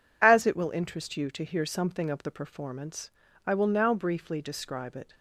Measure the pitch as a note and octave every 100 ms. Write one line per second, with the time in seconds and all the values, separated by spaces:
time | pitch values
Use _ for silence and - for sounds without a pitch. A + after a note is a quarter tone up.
0 | _ _ A3 A3+ A3+ E3+ E3 E3 F3 E3
1 | - - C#3+ - D#3+ D#3+ D3+ - F3+ F3+
2 | D#3+ C#3+ D3+ - D3 - C#3+ B2+ D3+ -
3 | - _ _ _ - G3 G#3 G#3 A3+ A3
4 | F3 E3+ - D#3+ D3 C#3+ - C3 B2+ C3+
5 | - _